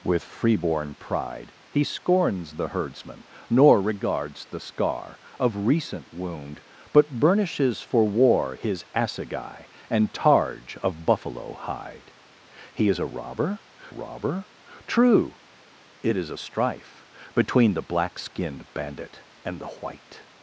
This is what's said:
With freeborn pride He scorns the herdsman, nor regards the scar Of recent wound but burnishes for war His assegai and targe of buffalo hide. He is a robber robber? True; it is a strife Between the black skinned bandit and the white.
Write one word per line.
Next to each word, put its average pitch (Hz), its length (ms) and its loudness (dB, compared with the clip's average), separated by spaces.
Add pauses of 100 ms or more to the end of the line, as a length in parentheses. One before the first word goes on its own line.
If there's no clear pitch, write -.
With 87 200 2
freeborn 80 720 0
pride 60 580 -6 (160)
He 147 140 0
scorns 107 720 0
the 80 140 -4
herdsman, 67 540 -6 (260)
nor 127 320 8
regards 95 640 -2
the 85 140 -8
scar 64 600 -4 (200)
Of 120 180 2
recent 104 560 -2
wound 80 500 -8 (300)
but 147 160 6
burnishes 147 720 0
for 113 240 2
war 101 500 2
His 98 300 -4 (100)
assegai 90 720 -6 (240)
and 107 240 2
targe 71 640 2
of 82 280 -4
buffalo 60 480 0
hide. - 600 -10 (600)
He 107 160 2
is 90 100 2
a 82 60 0
robber 64 560 -4 (260)
robber? 117 600 -6 (400)
True; 233 500 4 (640)
it 113 140 2
is 80 140 -2
a 69 60 -8
strife - 680 -6 (300)
Between 117 380 4
the 80 100 -2
black 85 360 -2
skinned 73 540 -8
bandit - 500 -10 (200)
and 90 160 -8
the - 80 -10
white. - 560 -14 (200)